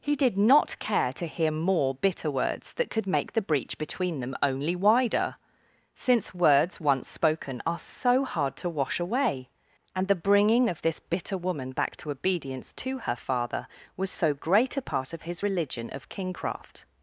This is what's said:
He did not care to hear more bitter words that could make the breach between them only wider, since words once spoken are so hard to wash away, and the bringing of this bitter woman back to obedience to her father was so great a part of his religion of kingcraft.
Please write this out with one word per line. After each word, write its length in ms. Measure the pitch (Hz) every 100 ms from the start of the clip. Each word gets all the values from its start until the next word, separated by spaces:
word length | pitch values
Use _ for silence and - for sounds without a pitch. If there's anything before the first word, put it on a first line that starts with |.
He 120 | -
did 200 | 285 262
not 440 | 190 214 285 - -
care 340 | - 196 131
to 140 | - 165
hear 240 | - 156
more 420 | 156 175 185 135
bitter 380 | 131 196 - 156
words 420 | 135 123 104 -
that 160 | - -
could 160 | 220
make 280 | 196 156 -
the 80 | -
breach 360 | 196 147 - -
between 420 | 151 - 185 151
them 160 | 123 -
only 340 | 139 135 147
wider, 600 | 180 202 233 254 117 95 - _ _ _ _ _
since 400 | - - 240 -
words 480 | 180 165 143 175 -
once 260 | 151 135 -
spoken 540 | - 156 160 - 127 -
are 100 | 139
so 480 | - - 247 254
hard 300 | 269 170 139 -
to 120 | 175
wash 300 | 156 135 -
away, 500 | 175 240 262 131 127 _ _ _ _
and 120 | 180 185
the 140 | 190
bringing 480 | 196 202 208 233 233
of 120 | 170
this 180 | 165 -
bitter 380 | _ 165 - 190
woman 340 | 175 160 131
back 240 | 131 139 -
to 120 | 151
obedience 640 | 135 190 180 135 131 -
to 240 | - 262 262
her 160 | -
father 520 | 120 - 127 120 117 123 - -
was 140 | - 185
so 240 | - 156
great 420 | 143 160 196 254
a 60 | -
part 320 | - 143 135
of 80 | 165
his 220 | 170 175
religion 500 | 202 190 156 - 117
of 160 | - -
kingcraft. 800 | - 185 175 131 - - - - _